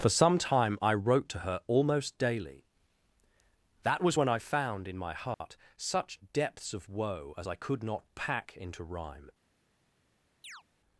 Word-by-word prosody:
For 115 - +6
some 165 - +7
time 120 -9 +3
I 110 - +5
wrote 125 +7 +3
to 100 - -5
her 90 +1 -3
almost 145 +3 +3
daily. 105 - -2 1.2
That - - +2
was 175 -3 +4
when 145 -4 +4
I 115 -1 +3
found 115 -5 -2
in 95 0 -8
my 85 -3 -6
heart - - -7 0.2
such - - -2 0.2
depths 145 -6 -1
of 90 -6 -9
woe 100 -7 -5
as - - -7
I - - -4
could 135 -2 -3
not 110 -1 -4
pack - - -3
into 90 -2 -11
rhyme. 85 -4 -11
110 Hz, 155 wpm, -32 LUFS, 95-135 Hz, 1.2 s, some